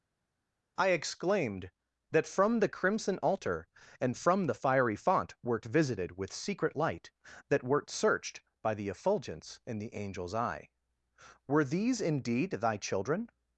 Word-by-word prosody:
I 180 +2 +5
exclaimed, 165 - 0 0.4
"that 160 0 +4
from 195 +9 +3
the 200 -3 +4
crimson 200 +1 0
altar 195 - -1 0.3
and 125 -2 0
from 180 +1 +4
the - - 0
fiery 130 -5 +3
font - - +1
wert 115 -1 -1
visited 115 - 0
with 95 0 -6
secret 190 -6 -2
light - - -2 0.4
that - - +4
wert - - +1
searched - - +1 0.2
by 110 -1 0
the 105 -1 -7
effulgence 190 - -3
in 115 -3 -5
the 105 +3 -9
angel's 95 -4 -7
eye - - -3 0.8
were 150 +3 +4
these 205 - 0
indeed 135 +1 0
thy 115 -1 0
children? 150 - -2
145 Hz, 140 wpm, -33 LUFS, -, 0.8 s, I